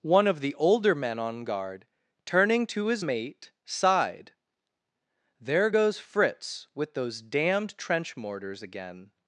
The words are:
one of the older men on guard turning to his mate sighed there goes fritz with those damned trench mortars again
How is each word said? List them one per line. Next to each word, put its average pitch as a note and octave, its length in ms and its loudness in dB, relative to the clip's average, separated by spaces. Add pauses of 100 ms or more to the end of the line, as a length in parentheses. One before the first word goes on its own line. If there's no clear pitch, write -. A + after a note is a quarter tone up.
one F#3+ 260 4
of F3 120 0
the C#3+ 160 -4
older G3+ 400 4
men A#2+ 240 -4
on A2+ 240 -6
guard F#2+ 420 -6 (400)
turning G#3+ 420 4
to G#3 200 -4
his A3 180 -2
mate B2+ 500 -6 (140)
sighed C#3+ 680 0 (1080)
there E3+ 300 2
goes G#3+ 300 2
fritz - 760 -2
with D3 200 -4
those A#2 280 -4
damned E3+ 560 -2
trench - 380 -4
mortars G2 460 -8
again F#2+ 500 -14 (160)